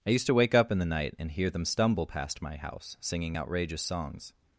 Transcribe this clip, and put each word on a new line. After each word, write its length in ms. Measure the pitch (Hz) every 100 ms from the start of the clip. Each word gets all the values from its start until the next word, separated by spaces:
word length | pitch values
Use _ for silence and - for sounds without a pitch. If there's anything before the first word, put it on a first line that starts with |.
I 40 | -
used 160 | 127
to 80 | -
wake 220 | 120 120
up 160 | 120 113
in 80 | 95
the 60 |
night 280 | 85 80 71 -
and 100 | 80
hear 220 | 78 92
them 140 | 87
stumble 420 | 82 - 113 95 80
past 340 | 76 69 -
my 160 | 73 73
house, 400 | 73 - - -
singing 380 | - 87 82 82
outrageous 460 | 71 87 85 80
songs. 500 | - 87 73 - - _ _